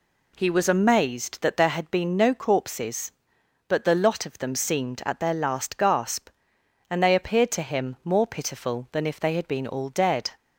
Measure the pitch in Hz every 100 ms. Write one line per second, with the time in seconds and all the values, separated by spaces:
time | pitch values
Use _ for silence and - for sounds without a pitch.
0 | _ _ _ - 185 175 180 185 208 233
1 | 139 120 - - 156 - 165 151 160 180
2 | 175 185 226 254 - 202 - - 113 -
3 | - _ _ _ _ _ _ 175 180 170
4 | 208 - 156 - 131 131 - 151 127 127
5 | - 135 165 160 143 135 - - 196 147
6 | 117 - - _ _ _ _ _ _ 175
7 | 185 185 - 226 240 - 151 139 131 127
8 | 170 190 226 - - 139 127 120 127 156
9 | 156 - 160 165 170 135 135 135 135 135
10 | 185 135 - - _